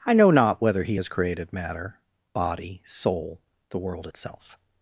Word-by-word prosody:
I 240 - +4
know 210 -4 +9
not 130 -9 +5
whether 105 -5 +2
he 110 +1 -3
has 95 -2 +2
created 90 -1 -3
matter, 90 -2 -8 0.3
body, 90 +1 -4
soul, - - -1 0.3
the - - -5
world 90 -3 -8
itself. 80 - -8
90 Hz, 160 wpm, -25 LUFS, 90-105 Hz, 0.3 s, know